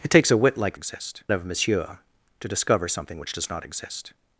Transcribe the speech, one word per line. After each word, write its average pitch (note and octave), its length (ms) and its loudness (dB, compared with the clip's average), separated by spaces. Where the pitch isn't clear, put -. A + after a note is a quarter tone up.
It - 60 -4
takes E3 220 8
a A#2+ 60 6
wit B2+ 200 4
like G2+ 220 -2
exist - 580 -14
of F2+ 140 0
monsieur F2 520 -2
to - 80 -8
discover F#2+ 400 2
something D#2+ 300 -6
which C#2+ 140 -10
does - 160 -6
not E2 160 -8
exist." - 480 -12